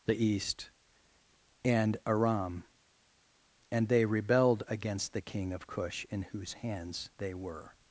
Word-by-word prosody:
the 110 0 +3
east 100 -2 0 0.9
and 110 -3 +4
Aram, 105 -6 +2 1.1
and 115 -1 +2
they 120 -2 +6
rebelled 110 +2 +5
against 105 -2 -3
the 110 - -3
king 95 -1 -5
of 90 - -8
Cush - - -5
in 100 -2 -3
whose 90 -1 -8
hands 90 -7 -6
they 95 -2 -5
were. 90 -4 -10
105 Hz, 130 wpm, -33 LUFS, 95-110 Hz, 1.1 s, they